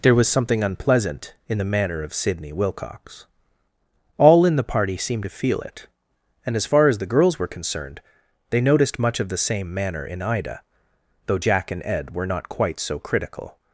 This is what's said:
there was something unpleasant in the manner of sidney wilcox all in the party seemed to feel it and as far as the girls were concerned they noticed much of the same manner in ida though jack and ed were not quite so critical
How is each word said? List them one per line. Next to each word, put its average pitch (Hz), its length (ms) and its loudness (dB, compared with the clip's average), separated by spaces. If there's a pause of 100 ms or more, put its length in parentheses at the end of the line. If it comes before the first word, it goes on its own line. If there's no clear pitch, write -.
there 123 140 6
was 117 120 4
something 117 360 0
unpleasant 98 720 -2 (120)
in 107 120 -2
the 98 80 -2
manner 98 360 -2
of 76 120 -8
sidney 78 400 -4
wilcox - 720 -6 (920)
all 170 280 8
in 165 100 2
the 131 80 0
party 95 320 -2
seemed 107 300 -4
to 95 60 -6
feel - 320 -2
it - 260 -16 (580)
and 117 100 -4
as 107 120 -4
far 151 200 4
as 117 120 2
the 98 80 -6
girls 160 320 2
were 90 80 -2
concerned 80 520 -10 (520)
they 120 100 2
noticed 143 380 4
much 117 200 0
of 98 100 -4
the 92 80 -4
same 95 360 -4
manner 90 320 -4
in 90 160 -8
ida 92 400 -4 (640)
though 98 140 0
jack 95 340 0
and 90 140 -6
ed 82 280 -4
were 90 140 -4
not 92 220 -4
quite 90 320 -2
so - 180 -6
critical - 580 -6 (160)